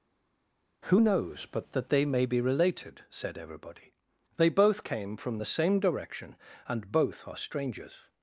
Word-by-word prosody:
"Who 190 +5 +6
knows 215 -4 +2
but - - -7
that - - -3
they 145 0 +4
may 130 -3 +2
be 125 -1 0
related?" 150 +8 0
said - - -6
everybody. - - -15 0.4
"They 165 0 +6
both 205 +3 +4
came 105 -1 -5
from 115 +1 -6
the 110 0 -5
same 185 - +2
direction, 185 -4 -3 0.3
and 110 -5 -4
both 160 +8 0
are - - -10
strangers." 140 -6 -7
145 Hz, 155 wpm, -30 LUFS, 120-185 Hz, 0.4 s, Who